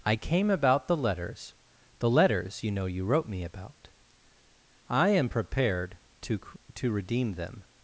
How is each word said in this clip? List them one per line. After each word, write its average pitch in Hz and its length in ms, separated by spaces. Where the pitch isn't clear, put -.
"I 110 100
came 185 340
about 143 380
the 175 100
letters 92 560
the 120 100
letters, 117 540
you 107 80
know, 98 140
you 92 180
wrote 135 240
me 92 160
about. 92 460
I 139 220
am 156 200
prepared 98 680
to 107 180
to 123 160
redeem 107 440
them." 87 280